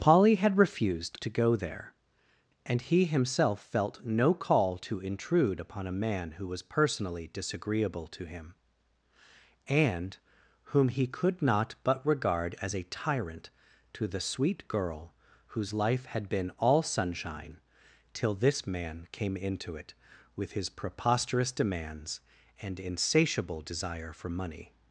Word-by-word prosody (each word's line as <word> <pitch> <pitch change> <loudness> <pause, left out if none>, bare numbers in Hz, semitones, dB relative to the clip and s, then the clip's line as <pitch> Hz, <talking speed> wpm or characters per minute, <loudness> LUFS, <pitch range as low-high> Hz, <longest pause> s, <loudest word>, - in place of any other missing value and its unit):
Polly 185 +8 +9
had 210 -1 +4
refused 95 - +2
to - - -3
go 115 +1 +4
there, 90 -7 -7 0.7
and 120 0 0
he 175 +8 +4
himself 130 - +2
felt 100 0 -2
no 120 +8 +4
call 95 - +2
to 100 +2 -5
intrude 95 - +1
upon 95 +3 -8
a 95 +1 -4
man 95 -7 -2
who 95 -2 -7
was 90 0 -6
personally 90 - 0
disagreeable 105 -7 -3
to 90 - -11
him, 85 0 -13 1.1
and 110 - +2 0.6
whom 140 -3 +6
he 130 +1 +1
could 180 +7 -1
not 115 -5 +2
but 130 +1 +1
regard 85 - +1
as 95 +1 -3
a 90 -3 -4
tyrant 110 - -4 0.4
to 110 - -3
the 95 0 -4
sweet 140 - -1
girl 85 -6 -3 0.4
whose 105 -2 -5
life 115 +5 +1
had 105 -4 -6
been 95 -3 -1
all 135 +7 +6
sunshine 85 - -4 0.6
till 110 -3 0
this 140 +8 +2
man 85 -3 -6
came 100 -3 -3
into 95 0 -5
it - - -13 0.4
with - - -6
his - - -3
preposterous 125 +1 0
demands 80 -9 -3 0.4
and 95 -2 -7
insatiable 95 - +2
desire 80 0 -6
for 85 +3 -10
money. 85 -2 -7
100 Hz, 140 wpm, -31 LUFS, 90-130 Hz, 1.1 s, Polly